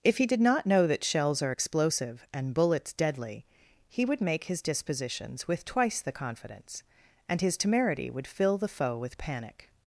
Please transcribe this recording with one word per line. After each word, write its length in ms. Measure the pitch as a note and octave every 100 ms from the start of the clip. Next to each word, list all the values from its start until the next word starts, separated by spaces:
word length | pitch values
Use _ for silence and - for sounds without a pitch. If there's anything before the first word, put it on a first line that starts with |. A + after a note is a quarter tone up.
If 140 | A3+ A#3
he 80 |
did 160 | B3+ B3
not 240 | A#3+ C#4
know 220 | F#3+ G3 E3+
that 160 | D3
shells 400 | - D#3+ D3 C#3
are 80 | C#3
explosive 760 | B2+ - D#3 D#3+ - A#2+ A#2 -
and 200 | C#3+ C3
bullets 400 | B2+ E3+ D#3 -
deadly, 520 | - D#3+ C#3 A2+ A2+ - _ _ _ _
he 160 | -
would 160 | B3 C#4+
make 240 | F3+ D#3+
his 160 | - F3+
dispositions 840 | - D3+ - C3+ B2 - - B2+ -
with 180 | E3+
twice 360 | - B3+ A#3+ -
the 120 | -
confidence, 720 | - B2 A2+ A2+ G#2 - - _ _ _ _ -
and 140 | F3
his 160 | F#3 -
temerity 520 | G3+ A#3 B3 D3 B2+
would 180 | B2+ C3+
fill 300 | - G3 G3
the 120 | G#3
foe 280 | - C3 A#2
with 200 | B2 -
panic. 520 | - C3 A2+ - - _